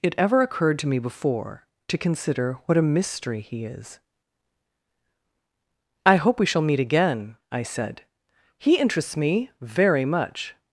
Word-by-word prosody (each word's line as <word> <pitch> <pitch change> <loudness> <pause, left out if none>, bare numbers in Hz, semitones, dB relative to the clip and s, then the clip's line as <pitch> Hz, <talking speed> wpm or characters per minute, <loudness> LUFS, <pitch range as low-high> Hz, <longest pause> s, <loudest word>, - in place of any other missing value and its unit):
It 175 -2 +1
ever 205 +9 +4
occurred 160 - +1
to 150 - -3
me 135 -2 0
before 125 -1 -5 0.2
to - - -1
consider 145 -7 -2
what 170 - +2
a - - +6
mystery 150 - -1
he 115 +2 -10
is!"" 120 +1 -14 2.1
I 190 0 +10
hope 240 +6 +2
we 205 - +4
shall 170 -3 +2
meet 150 -2 +1
again," 130 - +1
I 125 0 -4
said: - - -7 0.5
"he 320 +5 +4
interests 215 - -1
me 190 - 0
very 135 - +2
much." 175 - -3
155 Hz, 145 wpm, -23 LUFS, 125-185 Hz, 2.1 s, I